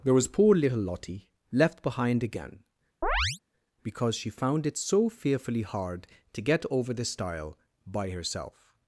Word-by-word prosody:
There 130 -2 +5
was 130 0 +6
poor 205 +1 +7
little 140 -9 +3
Lottie, 90 0 -7 0.2
left 160 +6 +3
behind 120 -3 +1
again, 120 - -8 1.2
because 115 0 -2
she 115 0 -5
found 140 +8 -1
it 150 - -2
so 215 +4 +3
fearfully 135 - -1
hard 90 -4 -6 0.2
to 115 - -8
get 155 +9 +3
over 125 -1 0
the 120 +1 -4
stile 80 -8 -5 0.3
by 95 0 -4
herself. 85 -3 -7
120 Hz, 150 wpm, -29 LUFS, 95-140 Hz, 1.2 s, poor